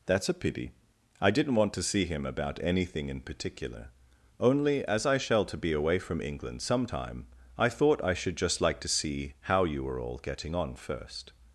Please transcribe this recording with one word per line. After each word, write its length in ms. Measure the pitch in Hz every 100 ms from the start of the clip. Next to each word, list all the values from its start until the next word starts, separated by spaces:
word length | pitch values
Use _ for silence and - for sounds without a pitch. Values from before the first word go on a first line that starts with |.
"That's 240 | - 95 -
a 40 |
pity. 400 | 175 80 60 62 - _ _ _ _
I 120 | 98
didn't 240 | 117 151
want 180 | 113 104
to 100 | -
see 220 | 87 101
him 200 | 85 76
about 340 | 67 64 71 -
anything 460 | 85 90 87 80 71
in 120 | 67
particular, 680 | - - - - 65 57 57 _ _ _ _ _
only 460 | 117 143 147 139
as 200 | - 107
I 120 | 143 135
shall 280 | - 139 92
to 100 | 78
be 160 | 85
away 260 | 76 78 92
from 220 | - 85
England 420 | 62 71 62 60
some 240 | - 123
time, 420 | 120 69 62 62 - - - -
I 120 | 117
thought 340 | - 147 147
I 80 | 92
should 240 | 90 95 82
just 240 | 87 -
like 200 | 85 76
to 80 | 85
see 460 | - 78 69 69 -
how 220 | - 95
you 180 | 90 71
were 160 | 65 64
all 200 | 60 62
getting 360 | - 67 76
on 200 | 87 76
first." 580 | - - 69 - - - - -